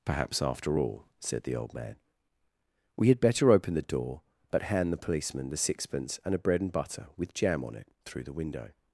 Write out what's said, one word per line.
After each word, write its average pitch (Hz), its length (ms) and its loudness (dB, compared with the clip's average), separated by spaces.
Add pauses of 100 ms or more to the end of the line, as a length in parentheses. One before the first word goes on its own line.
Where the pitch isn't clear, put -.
"Perhaps 71 360 -2
after 73 380 0
all," 53 280 -2 (140)
said - 240 -6
the - 120 -4
old 58 180 -6
man, - 240 -10 (960)
"we 113 140 6
had 123 100 6
better 120 320 6
open 92 220 6
the 78 80 0
door, 64 400 -4 (300)
but - 120 0
hand 90 280 0
the 82 60 -2
policeman 69 520 -4
the 76 80 -6
sixpence - 680 -4
and 95 100 0
a 90 60 0
bread 90 220 2
and 95 100 -2
butter - 360 -6 (100)
with 85 160 -4
jam 82 300 0
on 57 120 -10
it - 120 -14 (180)
through - 180 -10
the 69 100 -10
window." 71 380 -6 (220)